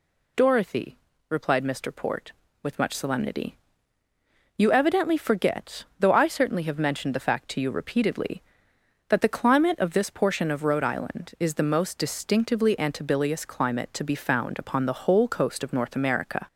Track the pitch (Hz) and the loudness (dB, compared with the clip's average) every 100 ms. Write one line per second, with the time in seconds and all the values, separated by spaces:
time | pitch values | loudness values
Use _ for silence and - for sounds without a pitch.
0 | _ _ _ - 262 247 190 120 - - | _ _ _ 2 4 4 0 -4 -6 -14
1 | _ _ _ 156 - 131 135 127 - - | _ _ _ -4 2 0 0 -4 -8 -6
2 | - - - _ _ _ 147 - 135 - | -6 -6 -8 _ _ _ -8 -2 -4 -2
3 | 139 131 139 - - _ _ _ _ _ | -4 -2 -4 -6 -8 _ _ _ _ _
4 | _ _ _ _ _ - 214 254 302 381 | _ _ _ _ _ 2 4 6 4 2
5 | 330 320 - 214 - - - - - _ | 0 -2 0 0 0 -2 -10 -18 -18 _
6 | 196 202 311 - 262 180 160 147 147 143 | 4 6 4 0 -2 0 -4 -2 -2 -2
7 | 143 131 - 123 - - 135 85 - 240 | -4 -2 -2 -2 -4 -4 -4 -4 -2 0
8 | 208 - - - _ _ _ _ _ _ | 0 -2 -6 -6 _ _ _ _ _ _
9 | _ 202 220 - 240 277 339 349 180 190 | _ 2 2 2 4 6 4 2 0 0
10 | 202 - 196 - 160 147 151 147 131 - | -2 0 0 0 -2 0 0 0 0 -2
11 | - - 175 - 170 156 151 151 185 - | -6 -10 -14 -4 -4 0 0 0 -2 -4
12 | 151 - - 214 226 226 220 208 151 - | -6 -6 0 0 0 0 0 2 -2 -4
13 | 147 139 147 156 - - 127 120 - - | -2 0 0 -4 -8 -2 0 0 -6 -8
14 | 143 143 - 127 113 - - 135 131 127 | -4 -4 0 0 0 -8 -4 -2 -2 -2
15 | - 190 240 - 131 - 135 135 120 135 | 4 4 4 0 -2 -2 -4 -2 -2 -2
16 | 135 123 - - - | -2 -2 -2 -8 -8